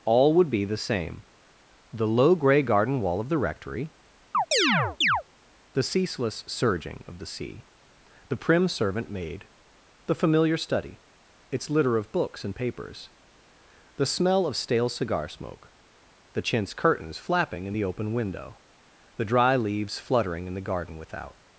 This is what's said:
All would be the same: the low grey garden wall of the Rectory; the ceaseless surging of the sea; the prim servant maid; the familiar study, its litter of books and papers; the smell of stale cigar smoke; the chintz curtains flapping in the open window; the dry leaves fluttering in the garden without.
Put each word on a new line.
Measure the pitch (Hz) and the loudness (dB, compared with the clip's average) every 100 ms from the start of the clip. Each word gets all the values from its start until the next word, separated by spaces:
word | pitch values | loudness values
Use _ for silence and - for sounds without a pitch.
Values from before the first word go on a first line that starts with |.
All | - 120 143 | 4 6 8
would | 165 170 | 6 4
be | 110 | 2
the | 98 107 | 0 -2
same: | - 104 82 85 - _ - _ _ - _ | -2 -2 -2 -10 -16 _ -20 _ _ -20 _
the | 110 110 | -2 2
low | 117 143 | 6 6
grey | 180 135 143 | 6 6 4
garden | 123 104 110 139 | 4 2 4 0
wall | 95 90 | 0 -2
of | 120 | 0
the | 160 | 0
Rectory; | 90 76 69 73 156 _ _ _ _ - 762 539 320 185 - - - 784 - _ _ _ _ | 0 -4 -8 -6 -8 _ _ _ _ -2 0 0 2 2 0 0 0 0 -2 _ _ _ _
the | 135 | -4
ceaseless | 127 185 185 - 117 - - | -2 -2 -2 -2 -4 -4 -12
surging | - 123 87 78 80 - | 0 0 0 -4 -12 -14
of | 90 | -14
the | - | -14
sea; | - 65 53 - _ _ _ - - - | -10 -10 -12 -20 _ _ _ -20 -20 -8
the | 127 | -4
prim | - 165 180 | 4 4 4
servant | - 101 98 113 | 0 -2 -2 -6
maid; | 101 82 80 - _ _ _ _ _ - | -8 -8 -10 -14 _ _ _ _ _ -4
the | |
familiar | 165 165 156 160 160 | 0 2 4 2 0
study, | - 113 - 98 _ _ _ _ _ | -2 -4 -4 -16 _ _ _ _ _
its | 131 - | -8 0
litter | 151 131 113 | 2 4 2
of | 104 | 0
books | 185 139 - | -2 -2 -4
and | 104 | -8
papers; | - 123 90 50 - - _ _ _ _ _ - - - - | -4 -6 -6 -14 -14 -20 _ _ _ _ _ -20 -20 -20 -4
the | 135 | -2
smell | - 180 190 165 | 2 2 2 2
of | 113 | -2
stale | - 117 123 | 0 0 0
cigar | - 117 92 76 | -2 -2 -2 -4
smoke; | - 62 - - _ _ _ - _ _ | -10 -14 -14 -20 _ _ _ -20 _ _
the | 117 | -6
chintz | - 120 98 | -2 -2 -2
curtains | - 165 147 80 80 | 0 0 0 -4 -12
flapping | - 180 165 85 95 | -2 -2 -2 -6 -6
in | |
the | 107 95 | -2 -2
open | 90 107 | -4 -4
window; | 117 104 76 65 - _ _ _ _ _ - | -2 -4 -6 -12 -18 _ _ _ _ _ -8
the | 104 | 0
dry | 123 127 131 | 4 4 4
leaves | 107 104 101 - | 0 -2 -4 -8
fluttering | - 127 95 85 92 | 0 0 2 -4 -6
in | |
the | 92 98 | -6 -4
garden | 92 82 80 | -4 -4 -12
without. | 80 - 76 - _ | -12 -12 -12 -16 _